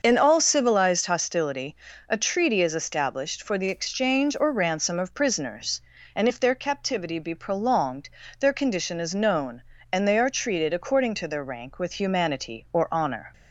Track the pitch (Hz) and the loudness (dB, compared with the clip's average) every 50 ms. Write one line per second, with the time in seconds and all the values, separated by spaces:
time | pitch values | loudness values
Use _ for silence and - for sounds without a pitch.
0 | - 233 247 - - 294 320 330 302 - - 294 240 240 220 196 185 185 180 175 | 6 6 6 6 8 6 6 6 4 2 2 4 4 4 4 6 4 4 4 2
1 | - - 175 165 - - - 170 160 143 135 131 131 151 - - - - - - | 0 0 0 -2 -2 -2 0 -2 0 0 -4 -6 -8 -10 -12 -16 -20 -20 -20 -20
2 | - _ 226 214 - - - 349 349 311 220 190 175 165 156 160 - - - 156 | -4 _ -4 -2 -2 -2 0 2 2 2 4 2 2 2 0 -4 -6 -4 -2 0
3 | 143 131 120 135 139 165 - - - - 208 190 190 190 190 - - - - - | -2 0 -2 -4 -6 -6 -8 -10 -6 -4 -4 -2 -2 -4 -4 -4 -8 -8 -4 -2
4 | 254 262 262 269 277 294 269 - - 302 277 214 175 170 160 156 - - 175 175 | 0 2 2 2 2 0 2 0 0 0 2 0 0 0 0 -2 -2 -2 -2 -2
5 | 185 185 - - 285 269 - - 143 120 107 117 - - - - - _ _ - | -4 -6 -2 0 0 0 0 -2 -4 -6 -8 -10 -8 -8 -8 -8 -10 _ _ -20
6 | - - _ 185 208 240 240 - 262 247 262 254 - 277 285 285 - - 269 208 | -20 -10 _ 0 0 0 2 2 0 0 0 0 -2 -4 -4 -4 -4 -6 -4 -4
7 | 170 165 165 165 156 165 165 165 - - 196 196 214 247 254 196 147 131 127 139 | -4 -4 -6 -6 -6 -6 -10 -8 -6 -6 -4 -2 0 2 2 2 2 0 -4 -8
8 | - - - - - - - - 277 277 277 - 285 262 196 175 - - 180 170 | -12 -16 -20 -20 -20 -20 -6 0 0 0 2 2 0 0 0 -2 -4 -4 -4 -6
9 | 170 160 185 202 214 214 185 156 139 123 120 123 - - - - - - - 185 | -4 -4 -2 0 2 2 2 2 -2 -4 -10 -14 -18 -20 -20 -20 -8 -4 -2 0
10 | 202 202 208 220 240 277 - - - 247 190 165 156 151 165 175 - - 269 269 | 2 4 4 4 2 0 -2 -4 -4 -2 0 0 0 0 0 -2 -2 0 2 2
11 | 254 233 208 - 180 151 151 147 139 131 131 117 120 135 - - 180 170 - - | 2 0 -2 -4 -6 -6 -6 -6 -6 -6 -8 -10 -12 -14 -8 -6 -6 -6 -4 -2
12 | 196 190 190 180 175 160 143 131 - - 117 113 - - - 170 160 - 160 165 | -2 0 2 2 2 0 0 -4 -6 -12 -12 -14 -12 -2 0 0 0 2 0 -2
13 | 156 143 123 104 78 - - - - - | 0 -2 -4 -6 -10 -16 -20 -20 -20 -20